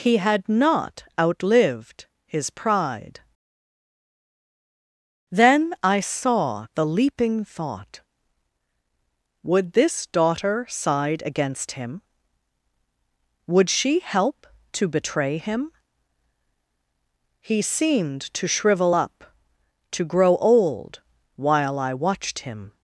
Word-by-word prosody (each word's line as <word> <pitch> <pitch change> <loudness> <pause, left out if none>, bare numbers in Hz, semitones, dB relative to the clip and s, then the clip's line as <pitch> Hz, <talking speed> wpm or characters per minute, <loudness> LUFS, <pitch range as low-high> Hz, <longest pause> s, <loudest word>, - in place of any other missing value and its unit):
He 240 -3 +4
had 210 0 0
not 285 +9 +1 0.2
outlived 170 - +1 0.2
his 150 -5 -4
pride. 175 - -3 2.1
Then 275 - +5
I 195 +2 +3
saw 180 - -1
the 155 -1 +1
leaping 225 - 0
thought 140 - -11 1.4
would 180 0 0
this 270 - +2
daughter 200 +8 0
side 150 -3 -2
against 140 -2 -5
him? 125 - -10 1.5
Would 180 +1 +4
she 290 +7 +2
help - - -2 0.3
to 205 - 0
betray 150 -2 -2
him? 225 - -5 1.7
He 220 -2 -2
seemed 205 - 0
to 185 - -3
shrivel 180 -2 +3
up, 170 - -1 0.7
to 180 - -2
grow 180 +2 +4
old 210 - +2 0.3
while 140 0 +1
I 130 -1 -3
watched 185 +9 -3
him. 105 -6 -14
180 Hz, 95 wpm, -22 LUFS, 150-220 Hz, 2.1 s, Then